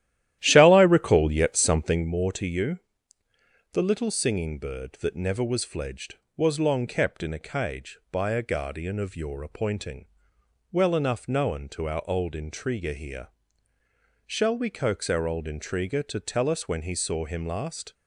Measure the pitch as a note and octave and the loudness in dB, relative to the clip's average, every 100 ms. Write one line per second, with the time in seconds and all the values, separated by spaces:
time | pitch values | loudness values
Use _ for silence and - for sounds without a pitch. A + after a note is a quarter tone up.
0 | _ _ _ _ - D3+ D#3+ F#3 F#3 E3+ | _ _ _ _ 6 10 12 10 8 6
1 | - E2+ D#2 D2+ D#2+ - - D#2+ - E2+ | 6 4 6 2 2 2 2 2 2 0
2 | E2 F2 F#2 - F#2 F2 A#2 F3+ _ _ | 0 -2 -2 -2 -4 -2 -2 -4 _ _
3 | _ _ _ _ _ _ _ - F#3 G#3+ | _ _ _ _ _ _ _ -2 0 0
4 | A#3 - C3+ G2+ D#2+ D2 C#2+ B1+ C2 - | -2 0 0 0 -2 -4 -8 -8 -10 -4
5 | E2 D#2+ F#2 G2+ A#2+ B2 - D#2+ C#2 C2 | -4 -2 -2 0 -2 -2 -4 -6 -8 -10
6 | - - _ - D#3+ D3 D#3 C3+ A#2+ - | -14 -18 _ 0 0 2 0 2 -2 0
7 | C3+ - E2 D#2+ - C#3+ G2+ C2 C2+ - | 0 -2 -8 -8 -6 -4 -4 -6 -14 -20
8 | _ F2+ G2+ A#2 A#2 D#2 C#2 D2+ F2 G#2 | _ -4 -2 -4 -2 -4 -4 -6 -6 -4
9 | G2 E2+ D2 C#2 D2 - G#2+ G#2 - C2 | -6 -6 -8 -8 -10 -4 -4 -4 -8 -12
10 | - _ _ _ _ _ _ F3 F#3 E3+ | -18 _ _ _ _ _ _ 0 2 2
11 | C#3 A#2+ - C3+ C3+ C#2+ C#2+ - D#2 D#2+ | 0 -2 -2 0 0 -2 -8 -6 -4 -4
12 | - F#2 F2 D#2 D#2 - C3 A#2 E2 C#2 | -2 -2 -2 -4 -8 -6 -6 -4 -4 -6
13 | D2+ C2 - _ _ _ _ _ _ _ | -10 -12 -14 _ _ _ _ _ _ _
14 | _ _ _ - A3 A#3+ A#3+ - B2 F#2+ | _ _ _ 0 0 0 -4 -2 -2 -2
15 | - E2+ E2 E2 D#2 D2+ - F#2 F#2 C#3 | -2 -2 0 -4 -6 -10 -6 -4 -2 -4
16 | C#3+ A2 - A#2 C3+ D#3+ - E2 E2 F2 | -4 -8 -4 -2 0 -2 -4 -4 -4 -6
17 | - D#2+ D2+ E2+ E2 F2+ D3+ - - _ | -4 -4 -4 -6 -6 -6 -8 -12 -16 _